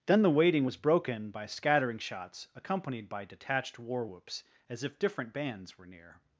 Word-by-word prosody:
Then 200 +4 +8
the 185 - +7
waiting 155 -1 +6
was 130 - -2
broken 125 -10 +2
by 105 0 -9
scattering 130 -2 +2
shots, - - -9
accompanied 140 - -5
by 100 -1 -7
detached 130 +3 -4
war 120 0 -4
whoops, 90 -6 -10 0.2
as 120 +3 -9
if 145 0 -6
different 165 - -2
bands 110 - -7
were 90 - -21
near. 85 -2 -21
125 Hz, 180 wpm, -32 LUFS, 105-150 Hz, 0.2 s, Then